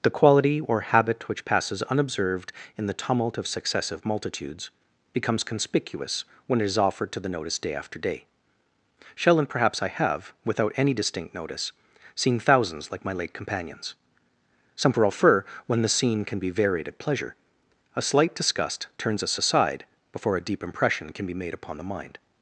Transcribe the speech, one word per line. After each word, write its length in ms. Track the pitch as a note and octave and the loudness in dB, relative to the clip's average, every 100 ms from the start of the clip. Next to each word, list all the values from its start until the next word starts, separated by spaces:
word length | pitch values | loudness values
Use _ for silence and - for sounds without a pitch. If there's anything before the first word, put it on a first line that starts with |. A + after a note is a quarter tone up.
The 60 | - | 2
quality 500 | - D3+ C#3+ C#3 D3+ | 6 8 8 4 0
or 200 | C#3 A2 | 0 -2
habit 480 | - A2+ A2+ A2+ - | 4 4 4 -2 -4
which 160 | G#2+ | -8
passes 380 | - G2+ - G2 | 0 0 0 -6
unobserved 680 | - C3+ C#3 A2+ F#2 F#2 - - - - | -2 0 0 0 0 -2 -6 -18 -16 -6
in 100 | G#2 | -4
the 60 | |
tumult 440 | F#2+ - B2 A#2 - | -4 0 0 0 -2
of 80 | |
successive 580 | F#2+ - - G2 - D#2+ | -6 -4 -2 -2 -4 -6
multitudes, 680 | A2 G#2+ F#2 - C#2+ E2 - _ _ _ _ | -4 -4 -4 -8 -10 -10 -16 _ _ _ _
becomes 300 | B2 - A2+ | -4 0 -2
conspicuous 840 | - A2 - E3 - D#2+ C2+ - - - - | -2 -4 0 0 -2 -10 -6 -8 -8 -20 -2
when 140 | A#2+ | 0
it 40 | |
is 120 | G2+ G2+ | 2 4
offered 340 | G2 - G2 | 2 2 -6
to 80 | A2 | -4
the 100 | F#2 | -6
notice 300 | F2 D#2+ - | -6 -6 -6
day 140 | F2+ | -4
after 260 | C#2+ - D#2+ | -6 -8 -6
day; 260 | F#2+ C#2 _ _ _ _ _ _ _ _ - | -4 -4 _ _ _ _ _ _ _ _ -20
shall 240 | - E3+ E3 | 2 4 4
and 100 | C#3 | 2
perhaps 340 | B2 A2+ - | 2 2 2
I 80 | F#2+ | -6
have, 440 | - B2 D2+ - _ | 0 0 0 -6 _
without 300 | A#2 G#2+ A2 | -2 2 0
any 180 | - C#3 | 2 2
distinct 420 | A#2 G2+ - E2 | 2 -2 -6 -10
notice, 360 | F2+ E2 - - _ _ _ - | -10 -8 -8 -10 _ _ _ -18
seen 240 | - C3+ A#2+ | -2 0 2
thousands 520 | D3 C3 G2+ D#2 - | 4 4 4 -6 -10
like 140 | F#2+ | -8
my 80 | G2 | -6
late 200 | F#2 E2+ | -4 -6
companions; 600 | - F#2+ G2 E2 - - - _ _ _ _ _ _ _ | -8 -6 -6 -6 -12 -14 -16 _ _ _ _ _ _ _
some 180 | - C#3 | 2 2
prefer, 520 | A#2 G#2 - F3 G2+ - - - | 6 2 6 6 6 0 -18 -2
when 160 | A#2 | 0
the 60 | A2 | 2
scene 360 | - B2 G#2+ | 2 2 0
can 160 | G2+ G2+ | -2 -4
be 100 | F#2 | -4
varied 380 | F2+ G2+ F2 D2+ | 2 2 2 -4
at 100 | - | -6
pleasure, 380 | - C#3 B1 - _ _ _ _ _ - | -2 -2 -4 -12 _ _ _ _ _ -6
a 60 | |
slight 320 | - C#3 E3 | 2 2 2
disgust 540 | - - - D#2 - - - | 0 -2 -2 -4 -4 -12 -6
turns 240 | A2+ G#2+ | -4 -2
us 160 | F2+ - | -4 -2
aside 480 | - D#3 E2+ C2+ - _ _ | 2 2 2 -2 -12 _ _
before 240 | - A2 F#2 | -4 -2 -2
a 60 | |
deep 200 | F2+ G2 | -2 -6
impression 500 | F2+ - B2 - D#2 | -6 -2 0 0 -8
can 140 | - F#2+ | -8 -6
be 80 | |
made 200 | F2+ F2+ | -6 -8
upon 240 | E2 - D2+ | -10 -10 -10
the 60 | |
mind. 340 | F#2 F#2 C2+ - _ _ | -8 -8 -10 -18 _ _